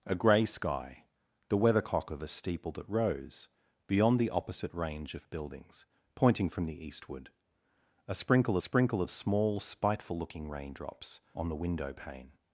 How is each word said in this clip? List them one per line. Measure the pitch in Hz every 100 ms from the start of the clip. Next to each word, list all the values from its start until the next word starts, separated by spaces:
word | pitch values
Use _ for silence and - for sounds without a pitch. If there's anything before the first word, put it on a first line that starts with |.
| -
A |
gray | 92 110 107
sky; | 113 - 85 69 65 65 _ _ _ _ _
the | 101
weathercock | 117 107 - 82 -
of | 73
a | 78
steeple | - - 87 85
that | 80 -
rose | 107 110 69 69 - - _ _ _
beyond | - 101 110 123
the | 117
opposite | 90 - 95 -
range | 85 80 76 76
of | 78 _
buildings, | 80 73 73 - - - _ _
pointing | - 127 113 92
from | -
the | 80 80
eastward; | 78 - - 67 65 _ _ _ _ _ _ _ -
a |
sprinkle | 98 - 127 123 92
sprinkle | - 127 123 101
of | 87
small, | - - 101 107 101
spiteful | - - 104 104 - 87
looking | 80 80 76
raindrops | 71 71 71 73 - - - _
on | - 85
the | 76
window | 87 82 69
pane. | 69 - 65 65 _ _